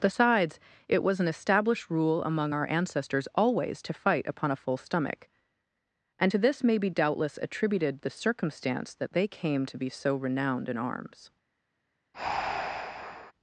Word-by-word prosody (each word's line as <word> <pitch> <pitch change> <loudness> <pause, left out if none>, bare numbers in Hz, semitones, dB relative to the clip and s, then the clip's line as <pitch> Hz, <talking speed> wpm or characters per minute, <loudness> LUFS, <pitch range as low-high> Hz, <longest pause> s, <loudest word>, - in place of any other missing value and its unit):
Besides, 200 -4 +4 0.3
it - - +4
was 195 0 +2
an 180 - +3
established 205 +6 +2
rule 160 +1 +2
among 150 -2 0
our 145 0 0
ancestors 145 -5 -1
always 230 +5 +2
to - - -6
fight - - +1
upon 150 - -2
a 135 - +1
full 130 -1 -3
stomach, - - -3 0.9
and 185 +2 +4
to 215 - +2
this 260 +5 +3
may 230 -3 +5
be 200 -2 0
doubtless 150 -3 0
attributed 165 -11 -1
the 135 - -4
circumstance 170 - -3
that - - -7
they 180 +4 +3
came 150 -9 -2
to - - -11
be 130 0 -4
so 140 +1 -1
renowned 130 -1 -1
in 125 - -3
arms. 120 +3 -7
160 Hz, 150 wpm, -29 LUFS, 140-200 Hz, 0.9 s, may